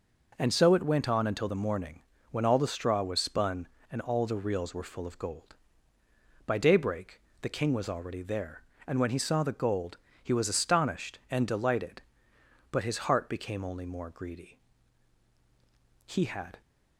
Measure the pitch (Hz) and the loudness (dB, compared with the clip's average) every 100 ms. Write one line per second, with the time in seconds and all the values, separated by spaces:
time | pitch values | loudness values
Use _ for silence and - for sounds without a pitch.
0 | _ _ _ - 123 - 175 185 151 151 | _ _ _ -2 -2 6 6 6 4 0
1 | 127 113 110 98 107 98 104 104 82 82 | 2 2 2 -2 -2 -2 0 -2 -4 -12
2 | _ _ _ 113 113 127 143 - 123 104 | _ _ _ 0 4 4 2 0 0 2
3 | 95 87 - - 101 90 87 _ - 117 | 0 -2 -2 0 0 -2 -8 _ -8 -8
4 | 123 120 113 107 101 98 87 87 - - | -2 0 0 -2 0 -2 -2 -6 -8 -8
5 | 87 - 90 78 _ - _ _ _ _ | -10 -6 -8 -8 _ -20 _ _ _ _
6 | _ _ _ - - 107 139 190 123 85 | _ _ _ -14 -2 4 6 6 4 -4
7 | 95 - _ _ - - 151 120 101 87 | -10 -20 _ _ -8 0 0 2 -2 -6
8 | 87 90 90 107 82 - - _ - 131 | -6 -8 -4 -4 -4 -12 -20 _ -4 0
9 | 120 135 - 156 143 113 120 98 87 - | 2 0 0 0 0 0 0 0 -4 -12
10 | _ _ - 120 107 - - 175 139 87 | _ _ 0 0 2 0 2 4 2 -2
11 | - - _ 127 110 107 123 120 87 - | -10 -14 _ -2 0 0 0 0 -4 -12
12 | - _ _ _ _ _ _ 123 107 110 | -20 _ _ _ _ _ _ -2 -2 -4
13 | - 127 - 117 - 101 95 92 90 90 | 2 0 2 -8 -6 -6 -6 -6 -6 -8
14 | 82 - 90 85 90 - _ _ _ _ | -10 -10 -10 -10 -16 -20 _ _ _ _
15 | _ _ _ _ _ _ _ _ _ _ | _ _ _ _ _ _ _ _ _ _
16 | - - 151 101 87 - _ _ _ | -4 -2 0 -2 -10 -16 _ _ _